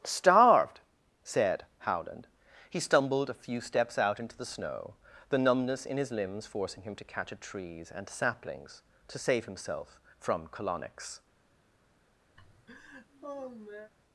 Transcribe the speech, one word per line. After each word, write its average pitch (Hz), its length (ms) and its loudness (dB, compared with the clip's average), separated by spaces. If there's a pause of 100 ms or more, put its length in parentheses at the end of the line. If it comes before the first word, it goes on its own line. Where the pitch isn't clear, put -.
"Starved!" 190 760 8 (420)
said 95 440 2 (120)
Howland. 87 500 -4 (440)
He 185 80 -4
stumbled 135 500 4
a 120 140 -10
few 120 180 -4
steps - 380 0
out 104 200 2
into 117 180 -12
the 123 120 -10
snow, 64 480 -8 (320)
the 139 100 2
numbness 131 460 2
in 131 140 -6
his 139 120 -4
limbs 104 360 -4
forcing 95 380 -8
him 104 120 -10
to - 80 -16
catch - 300 -8
at - 80 -16
trees 85 500 -12
and 98 160 -10
saplings 71 760 -6 (260)
to - 100 -12
save 123 260 0
himself - 560 -10 (180)
from 85 300 -4
colonics. - 720 -8 (3000)